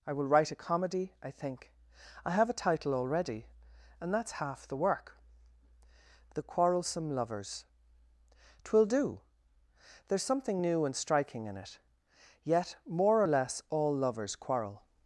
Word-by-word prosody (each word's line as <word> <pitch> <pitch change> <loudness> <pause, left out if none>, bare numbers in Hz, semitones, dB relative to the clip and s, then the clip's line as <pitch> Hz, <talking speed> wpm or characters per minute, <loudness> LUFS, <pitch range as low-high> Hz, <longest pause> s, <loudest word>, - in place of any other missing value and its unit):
I 150 - -4
will 145 0 -1
write 150 +2 +6
a - - -7
comedy, 185 +2 -2
I 130 - -9
think: 135 - -10 0.5
I - - -1
have 220 +6 +5
a - - 0
title 165 - 0
already; 130 -3 -2 0.5
and 175 +4 -4
that's 220 +1 -1
half 140 -4 -6
the 135 - -6
work. 180 - 0 1.2
The 150 - -5
Quarrelsome 175 -2 +1
Lovers. 105 - -5 1.0
'Twill 220 0 +6
do. 240 - 0 0.9
There's 195 -1 +1
something 245 -6 0
new 170 -3 +2
and 135 -2 -2
striking 135 -6 0
in 100 -2 -9
it. 95 - -14 0.6
Yet, 170 +2 +1
more 205 +6 +5
or 200 - +5
less, 130 -4 +1
all 150 -2 +1
lovers 115 -7 -1
quarrel. 105 - -4
155 Hz, 145 wpm, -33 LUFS, 130-185 Hz, 1.2 s, write